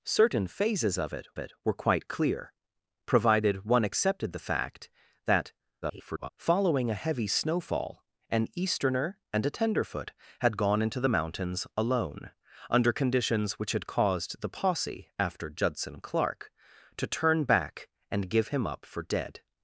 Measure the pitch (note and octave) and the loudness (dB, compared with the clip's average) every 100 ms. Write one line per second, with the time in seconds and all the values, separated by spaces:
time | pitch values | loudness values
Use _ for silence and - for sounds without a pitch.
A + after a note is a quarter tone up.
0 | - - A3 A#2+ F#2 - G#3+ G3 A2+ F2 | -2 4 4 4 -2 -2 -2 2 0 0
1 | D2+ C#2+ - - C2+ _ A2 - A#2 F#2 | -4 -6 -10 -12 -12 _ -4 0 2 0
2 | - - D3+ D2+ - _ _ _ _ _ | -2 -2 0 0 -8 _ _ _ _ _
3 | - A#2+ A2+ G#2+ G#2+ G2 G2+ A#2+ G#2+ - | 2 2 4 4 2 0 2 2 2 0
4 | F#3+ G3 G2 E2 - D2 B1+ - - _ | -2 -2 -6 -6 -4 -4 -4 -10 -20 _
5 | _ _ - F#2+ - _ _ _ D#2 - | _ _ 2 2 2 _ _ _ -6 -6
6 | - E2 - _ - F3+ F#3+ C#3 A#2+ G2+ | -10 -8 -8 _ 2 4 4 2 0 -2
7 | D#3+ C3 G#2+ - D#3 E3+ - C#2 - - | -2 -2 -2 -2 -2 -2 -2 -4 -4 -12
8 | _ _ _ A2+ A2 - F#3 - C3+ B2+ | _ _ _ -2 0 -2 -4 0 0 0
9 | D#3 - _ G#2+ C3 - A3+ F#3 G#2+ D#2+ | -2 -8 _ -2 -2 0 0 0 -2 -6
10 | - _ - - A#2+ G#2 G2+ G#2 A2 B2 | -8 _ -20 0 0 2 2 4 2 0
11 | C3 F#2+ D#2+ - F2+ F2+ - - A2+ B2+ | 0 0 -2 -4 -4 -4 -6 -4 0 0
12 | E2 - - _ _ - - B2 A#2+ - | -2 -6 -16 _ _ -20 0 4 4 4
13 | C3 B2 - A2 G#2 - G#2+ G#2 - - | 2 2 2 0 0 -4 -4 -4 -2 2
14 | G#2 F#2 - - G2+ - F#3+ F3 - A1+ | 2 2 -4 -8 -8 -2 -2 0 -6 -8
15 | - - F#2 - D#2+ D#2 F#2+ D2+ - C#2+ | -12 -4 -4 -2 -10 -2 -2 -2 -10 -12
16 | - E3+ A#2 - - _ - - - - | -6 -2 -2 -4 -16 _ -20 -20 -18 -8
17 | - - D#3+ D#3+ B2+ G#2 D2 - - _ | -6 0 2 2 2 2 0 -12 -20 _
18 | _ G2+ F#2 A2 G#2+ C#3 F2 C#2+ - - | _ -4 2 0 2 -2 -2 -6 -8 -10
19 | E2 G2 C2+ - _ _ | -4 -4 -4 -12 _ _